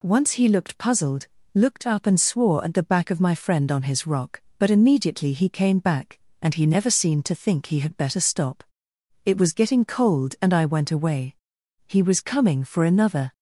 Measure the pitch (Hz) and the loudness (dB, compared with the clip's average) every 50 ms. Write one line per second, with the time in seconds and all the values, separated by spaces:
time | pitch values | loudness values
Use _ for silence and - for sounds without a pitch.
0 | - 175 202 254 294 - - - 247 226 202 185 - - - _ - 226 247 - | 0 0 0 2 0 0 0 2 2 4 4 2 0 -4 -16 _ -2 -2 0 0
1 | 165 139 135 139 - _ _ - - _ _ 196 226 262 _ - - 247 220 208 | 0 -2 -4 -4 -8 _ _ -20 -20 _ _ 2 2 2 _ -4 -4 -2 -2 0
2 | - 208 190 170 - - - 240 247 208 156 - - 170 170 190 165 _ 185 180 | 2 2 2 2 2 -2 0 0 2 2 2 0 -2 -2 -2 -2 0 _ 0 0
3 | 170 - 190 165 185 175 170 - - - 180 151 143 139 143 139 131 139 139 - | 0 -2 -2 0 0 0 0 -2 -2 -2 0 0 0 0 -2 -2 -2 -4 -4 -4
4 | - 156 151 135 127 - - - _ - _ _ 202 196 214 208 220 262 285 247 | -4 -4 -4 -4 -4 -8 -12 -20 _ -20 _ _ 0 2 4 4 6 6 4 2
5 | - 165 - - 147 143 139 135 190 185 - - 190 190 190 185 - 185 160 131 | 0 -4 -4 -2 -4 -4 -2 -2 -2 -4 -2 -2 0 0 0 0 0 0 -2 -2
6 | - _ - _ _ - _ _ - 165 147 160 156 156 160 196 208 254 - - | -4 _ -20 _ _ -20 _ _ -4 -4 0 2 0 2 2 0 0 0 -2 0
7 | - 170 156 147 143 - 175 - - 220 185 143 - - 156 147 139 156 - - | 0 0 -2 -2 -2 -4 -8 -4 -2 -2 -2 -2 -2 -4 -4 -4 -4 -6 -4 -4
8 | 147 135 - 185 - - - - 151 127 139 _ - _ _ _ _ _ _ _ | -6 -4 -2 -2 -4 -2 -2 -2 -4 -4 -6 _ -20 _ _ _ _ _ _ _
9 | _ _ _ _ _ 196 196 190 185 165 - - 220 - 269 247 220 - - - | _ _ _ _ _ -2 2 2 2 0 2 0 0 2 2 0 0 0 -2 0
10 | 247 220 170 135 131 131 - _ - 185 180 170 160 151 160 156 147 - 165 147 | 2 2 2 0 -2 -4 -4 _ 0 2 2 2 2 0 0 -2 -2 -2 -2 -2
11 | 156 165 151 135 127 135 - _ _ _ _ _ _ _ _ _ _ _ - 196 | -2 -2 -4 -4 -6 -8 -12 _ _ _ _ _ _ _ _ _ _ _ 0 0
12 | 185 185 185 - - - 247 285 262 190 143 131 135 - - 175 165 165 180 202 | 2 2 0 -2 -2 -4 -2 2 2 2 2 0 -4 -4 -2 0 2 2 4 4
13 | 220 214 - 143 135 135 _ _ | 2 2 0 -2 -4 -6 _ _